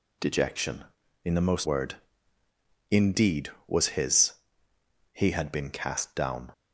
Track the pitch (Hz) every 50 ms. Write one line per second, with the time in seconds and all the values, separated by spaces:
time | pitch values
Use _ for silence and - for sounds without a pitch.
0 | _ _ _ _ - 73 - - 69 64 - - - - 62 65 - - _ _
1 | _ _ _ _ _ 87 85 87 87 92 90 87 - 78 73 67 67 64 - -
2 | _ _ _ _ _ _ _ _ _ _ _ _ _ _ _ _ _ _ 101 104
3 | 101 98 92 110 113 98 80 73 69 - - - _ - 85 85 - - - -
4 | 69 65 - - - - - _ _ _ _ _ _ _ _ _ _ _ _ _
5 | _ _ _ - 104 95 78 82 76 71 71 73 71 71 - - - 67 67 -
6 | - - _ 78 71 64 64 62 62 64 - _ _ _